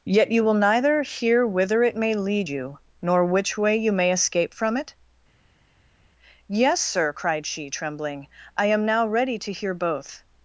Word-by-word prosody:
"Yet 215 Hz, +3 st, +3 dB
you 230 Hz, 0 st, +3 dB
will 220 Hz, 0 st, +3 dB
neither 240 Hz, +9 st, +3 dB
hear 240 Hz, -2 st, +1 dB
whither 210 Hz, +2 st, +1 dB
it 240 Hz, -2 st, +2 dB
may 220 Hz, 0 st, 0 dB
lead 200 Hz, -2 st, -2 dB
you, 140 Hz, -1 st, -8 dB, 0.2 s
nor 180 Hz, 0 st, +2 dB
which 195 Hz, +4 st, 0 dB
way 210 Hz, 0 st, +2 dB
you 220 Hz, 0 st, +1 dB
may 180 Hz, -2 st, +2 dB
escape 180 Hz, -1 st, +1 dB
from 225 Hz, +1 st, -1 dB
it?" 290 Hz, -, -7 dB, 1.5 s
"Yes, 255 Hz, -, +2 dB
Sir," 150 Hz, -2 st, 0 dB
cried 155 Hz, -2 st, -3 dB
she, 150 Hz, -3 st, -7 dB
trembling, 150 Hz, -2 st, -7 dB, 0.3 s
"I 205 Hz, -, +1 dB
am 215 Hz, 0 st, +2 dB
now 225 Hz, +1 st, +2 dB
ready 235 Hz, +1 st, -1 dB
to 200 Hz, -, -7 dB
hear 190 Hz, 0 st, -5 dB
both." 165 Hz, -6 st, -5 dB
205 Hz, 170 wpm, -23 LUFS, 175-225 Hz, 1.5 s, Yet